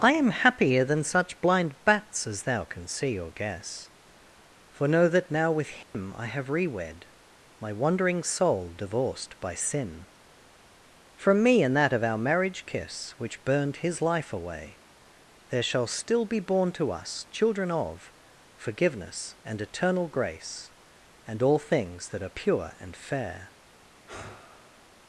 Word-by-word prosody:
I 235 +4 +10
am 285 -8 +4
happier 140 - +5
than 150 +3 +1
such 180 +4 +1
blind 175 -3 +3
bats 210 0 +3
as 105 -3 -5
thou 120 -4 -1
can 90 -1 -12
see 125 +1 -2
or 85 -2 -9
guess. 100 +2 -8 0.8
For 140 - -1
know 165 +3 +6
that 180 +1 +2
now 160 +2 +2
with 155 -3 -1
him 95 -4 -10
I 115 - -7
have 135 +3 -6
re 165 +6 +1
wed 85 - -8 0.5
my 110 -1 -8
wandering 175 - +1
soul 95 - +1
divorced 95 +3 -4
by - - -6
sin 95 - -3 1.1
from 200 +2 +5
me, 245 -2 +8
and 130 +2 +3
that 145 -3 +5
of 120 -2 +1
our 115 -1 +1
marriage 180 +10 +1
kiss - - -7
which - - -9
burned 140 +1 +1
his 165 0 -3
life 165 -5 0
away 85 -6 -9 0.7
there 125 - 0
shall 120 +1 +1
still 230 - 0
be 220 +1 -1
born 185 -1 +1
to 175 - -2
us - - -7
children 215 -4 +1
of 165 -2 -4 0.4
Forgiveness - - -3
and 110 -1 -7
eternal 180 - 0
Grace 155 - -5 0.6
and 110 +2 -4
all 145 +3 +6
things 90 -10 -2
that - - -7
are - - -7
pure - - -1
and - - -14
fair. - - -7
150 Hz, 150 wpm, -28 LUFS, 110-180 Hz, 1.1 s, I